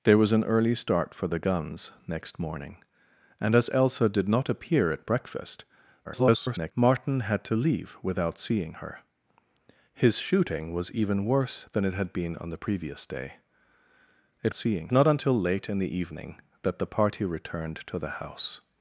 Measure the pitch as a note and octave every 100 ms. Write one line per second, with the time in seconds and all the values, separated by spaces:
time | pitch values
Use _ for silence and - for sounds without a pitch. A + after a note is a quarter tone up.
0 | - G#2+ G#2+ A2 - A2+ A2+ A#2 - F2+
1 | - - F2+ E2 F#2+ F2+ D2+ D#2+ - -
2 | - E2 - - D#2+ D#2 C#2+ F2 _ _
3 | _ _ _ _ A2 A#2 A#2 C3 C3 -
4 | A2+ G2+ F#2+ A2+ - A2+ - D#3+ F2 D#2
5 | - A#2+ - - - - - _ _ _
6 | - - B2 A2+ - E2+ E2 - B2 C3
7 | - C3+ G#2 G#2 - A2+ D3+ G2 - -
8 | F#2 F2+ E2+ - - A2 D#2+ D#2 - -
9 | _ _ _ _ _ _ _ _ _ -
10 | B2 - - G3 - D2+ D#2+ E2+ F2+ A2+
11 | G2+ G2 G2+ C3+ B2+ - - G#2+ G2 F#2
12 | F#2 F#2 E2+ E2 E2+ E2 - G2 D#2 C#2
13 | - C2 C2 - _ _ _ _ _ _
14 | _ _ _ _ A2+ - A#2+ F#2+ E2 B2+
15 | D3+ D3 C#3 B2 F2 F#2+ - G2 F2+ F2+
16 | E2+ D2+ C#2+ - _ _ F#2+ - F#2 -
17 | G#2 - G2 D#2+ - E2+ D#2+ D#2+ - F2
18 | D#2 - D2 - - - _ _